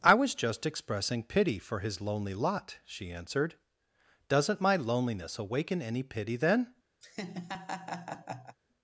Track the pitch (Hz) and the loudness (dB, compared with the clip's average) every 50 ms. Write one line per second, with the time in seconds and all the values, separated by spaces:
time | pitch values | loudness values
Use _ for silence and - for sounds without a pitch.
0 | - 170 196 233 277 240 - - - 117 110 - - 156 - - - - 110 101 | 10 10 8 8 6 0 0 0 0 0 0 0 -4 -4 -4 -4 -4 -4 -2 -2
1 | 98 - 123 117 117 _ - 190 208 - 110 90 - - 113 98 90 113 95 90 | 0 -2 -2 -2 -4 _ 2 2 2 2 0 -2 -4 -6 -4 -2 -2 -4 -4 -2
2 | 101 104 104 104 101 98 95 98 127 175 208 180 - - - - _ - - - | -2 -2 -2 -2 -2 -4 -2 0 0 0 0 -2 -6 -10 -18 -18 _ -16 -12 -12
3 | 101 87 87 85 85 - - 139 151 165 - _ _ _ _ _ _ _ _ _ | -10 -10 -10 -10 -10 -4 0 0 0 0 -4 _ _ _ _ _ _ _ _ _
4 | _ _ _ _ _ _ 139 143 147 - 208 - 190 196 196 180 127 113 120 123 | _ _ _ _ _ _ 2 4 4 2 0 2 4 2 4 4 2 2 2 2
5 | 127 120 113 95 85 82 - - 104 95 120 139 170 - 190 180 127 110 113 127 | 2 0 -2 -4 -6 -8 -6 -8 -4 -2 -2 -2 0 0 -2 -2 -2 -2 -4 -4
6 | 135 - - 113 104 107 120 120 156 165 202 247 247 233 _ _ _ _ _ _ | -4 -4 -6 -6 -4 -2 -2 2 4 4 4 4 2 -2 _ _ _ _ _ _
7 | - - - - 196 175 175 185 175 - 196 185 - - 175 170 - - 175 175 | -20 -14 -12 -10 -10 -8 -10 -10 -8 -8 -10 -10 -6 -8 -8 -8 -6 -10 -10 -10
8 | - - - - - - - - - - - _ _ _ _ _ | -8 -12 -12 -12 -10 -12 -12 -12 -12 -18 -20 _ _ _ _ _